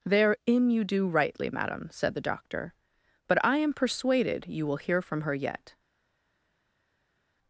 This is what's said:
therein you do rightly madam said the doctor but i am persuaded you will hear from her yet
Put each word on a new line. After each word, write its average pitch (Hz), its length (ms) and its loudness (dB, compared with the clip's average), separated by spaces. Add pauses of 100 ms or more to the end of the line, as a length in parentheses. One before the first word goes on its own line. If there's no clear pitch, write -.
therein 214 640 4
you 226 140 2
do 190 240 0
rightly 160 420 0
madam - 420 -6
said - 240 -2
the - 60 -6
doctor - 520 -6 (540)
but 180 160 4
i 262 140 2
am 302 160 0
persuaded 254 720 0
you 156 180 -4
will 143 120 -2
hear 180 240 -2
from 151 200 -6
her 151 140 -4
yet - 400 -6 (1800)